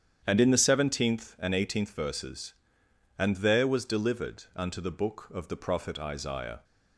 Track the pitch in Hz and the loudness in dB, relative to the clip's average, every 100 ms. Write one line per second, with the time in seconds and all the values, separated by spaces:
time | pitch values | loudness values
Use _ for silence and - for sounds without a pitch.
0 | _ _ - 101 123 127 - 135 143 - | _ _ 2 6 6 6 4 4 2 2
1 | 117 113 - - 92 95 101 107 101 - | 0 0 -6 -6 -2 0 0 -2 -4 -4
2 | 73 - 67 65 - _ _ _ _ _ | -6 -6 -10 -12 -14 _ _ _ _ _
3 | _ - 98 95 104 113 131 131 - 107 | _ -2 0 2 4 4 4 0 0 0
4 | 113 120 65 78 - - 90 92 90 80 | 0 0 -6 -10 -16 -6 -6 -4 -8 -2
5 | 104 - - 95 87 87 - 87 - 78 | -4 -4 -12 -12 -8 -8 -2 -2 -4 -8
6 | 76 71 71 67 60 58 _ _ _ | -8 -6 -6 -6 -8 -12 _ _ _